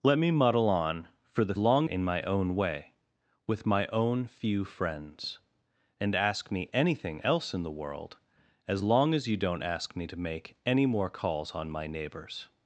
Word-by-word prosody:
Let 140 +2 +7
me 165 +2 +4
muddle 120 -7 +5
on 85 -3 0 0.2
for 115 - +2
the 100 - -2
long 125 +9 +5
in 95 -13 -1
my 90 -1 0
own 95 -1 0
way, 95 -7 -2 0.5
with 110 0 -3
my 100 -1 +4
own 120 +3 +1
few 105 -4 -2
friends; 75 -6 -6 0.6
and 100 0 +1
ask 105 0 +1
me 90 -2 -3
anything 130 - +1
else 170 - +1
in 95 - -2
the 80 -2 -6
world, 75 -1 -9 0.5
as 100 +1 -1
long 125 +9 +5
as 150 -5 +1
you 110 -2 +1
don't 90 -3 -1
ask 85 -1 -4
me 85 -1 -5
to - - -12
make 80 -2 -7
any 130 +2 +5
more 100 -7 0
calls 75 -3 -3
on 80 0 -6
my 80 0 -6
neighbors." 75 -1 -8
100 Hz, 185 wpm, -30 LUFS, 80-115 Hz, 0.6 s, Let